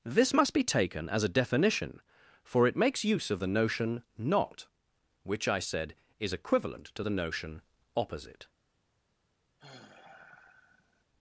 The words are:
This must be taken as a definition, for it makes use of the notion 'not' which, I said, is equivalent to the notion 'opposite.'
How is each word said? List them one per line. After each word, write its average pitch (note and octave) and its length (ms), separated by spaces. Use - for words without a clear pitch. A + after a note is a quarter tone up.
This F3+ 300
must C#4+ 200
be C4+ 100
taken F2 460
as G#2+ 140
a G#2 60
definition, B2+ 720
for B2 240
it - 80
makes A#3+ 280
use G#3 280
of F#2 100
the F#2 80
notion A2+ 560
'not' D3+ 500
which, G2+ 240
I G2+ 120
said, D#2+ 360
is F#2+ 140
equivalent F2+ 640
to G#2 80
the G#2 80
notion E2 520
'opposite.' - 520